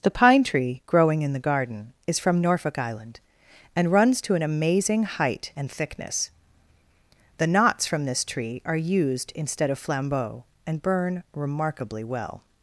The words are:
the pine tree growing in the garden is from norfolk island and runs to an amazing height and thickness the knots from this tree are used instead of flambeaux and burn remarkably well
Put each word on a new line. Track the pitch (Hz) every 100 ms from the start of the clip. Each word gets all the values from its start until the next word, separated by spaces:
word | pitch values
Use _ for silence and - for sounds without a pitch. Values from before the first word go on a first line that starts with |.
the | 202
pine | - 247 269
tree | 254 139 127 127 -
growing | 175 160 156
in | 143
the | 139
garden | 147 143 123 107 110 _ -
is | 160
from | 190 175
norfolk | 175 175 151 143
island | 120 110 110 - _ _ _ - -
and | - 175
runs | 196 233 254
to | -
an | 180
amazing | 156 151 160 185 202 214
height | 214 - 143 107 -
and | - 135
thickness | - 156 - - - - _ _ _ _ _ _ _ _ _ _ -
the | 165
knots | 190 233 -
from | - 156
this | 139 127
tree | - - 113 123
are | - 160
used | 165 190 143 127 -
instead | - 151 - 147
of | 135
flambeaux | - 139 143 139 113 117 - _
and | - 160
burn | 185 185 180 180 -
remarkably | 147 143 147 156 - 113 110
well | 113 123 104 - _ _